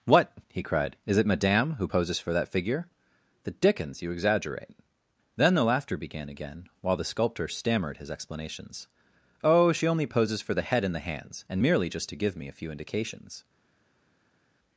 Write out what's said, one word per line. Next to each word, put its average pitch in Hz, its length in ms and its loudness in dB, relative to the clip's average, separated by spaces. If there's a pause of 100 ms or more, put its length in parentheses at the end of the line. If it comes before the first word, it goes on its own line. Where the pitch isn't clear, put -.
'What?' 151 280 6 (160)
he 90 140 -6
cried, 73 420 -2
'is 104 140 4
it 104 80 4
madame 104 460 2
who 101 140 -2
poses 87 360 0
for 85 120 -4
that 85 140 0
figure? 113 400 -4 (580)
The - 80 -6
dickens, 127 500 0
you 85 80 -4
exaggerate!' 87 680 -2 (600)
Then 165 180 4
the 151 100 2
laughter 117 320 0
began 76 320 -8
again, 73 400 -12 (140)
while 92 160 2
the 85 60 -4
sculptor 110 440 -2
stammered 92 480 -2
his 71 140 -12
explanations. - 800 -10 (540)
'Oh! 170 300 6
she 160 160 0
only 160 180 0
poses 110 360 2
for - 100 -4
the 87 80 2
head 107 240 0
and 92 100 -2
the 98 60 -4
hands, - 480 -10
and 95 160 0
merely 127 280 2
just - 200 -8
to - 60 -12
give 98 200 -2
me 71 120 -10
a - 120 -16
few 80 120 -8
indications. - 720 -8 (1300)